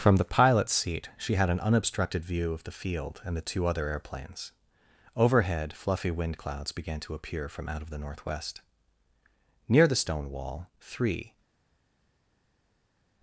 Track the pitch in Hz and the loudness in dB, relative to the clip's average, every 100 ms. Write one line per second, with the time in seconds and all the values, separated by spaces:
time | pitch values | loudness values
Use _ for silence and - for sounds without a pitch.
0 | 107 98 92 - 131 117 - - - 82 | 8 6 4 6 6 6 2 -2 -2 -6
1 | - - - 98 92 87 107 117 - - | -8 -10 0 2 4 2 4 4 2 -2
2 | 92 90 85 85 85 80 - - 95 85 | -2 -2 -2 -2 -2 -4 -8 -8 -4 -4
3 | 69 - - 82 - 95 87 85 73 73 | -6 -10 -6 -6 -4 -2 0 0 -2 -4
4 | - - - - - _ _ _ _ _ | -6 -10 -10 -14 -16 _ _ _ _ _
5 | - - 120 127 92 82 78 - - 92 | -14 0 4 4 2 -2 -4 -6 -2 -2
6 | 92 82 82 78 73 71 71 - 80 78 | -2 -2 -2 -4 -8 -8 -8 -8 -6 -8
7 | - 78 - 80 71 - 73 78 76 76 | -6 -10 -8 -8 -6 -8 -8 -8 -8 -8
8 | 73 73 - 78 - - _ _ _ _ | -8 -8 -8 -6 -8 -14 _ _ _ _
9 | _ _ _ _ _ _ - 123 165 127 | _ _ _ _ _ _ 4 6 6 4
10 | - 78 69 67 65 69 87 _ - - | -2 -4 -6 -8 -8 -10 -12 _ -18 -4
11 | 120 87 - _ _ _ _ _ _ _ | -2 -2 -8 _ _ _ _ _ _ _
12 | _ _ _ _ _ _ _ _ _ _ | _ _ _ _ _ _ _ _ _ _
13 | _ _ | _ _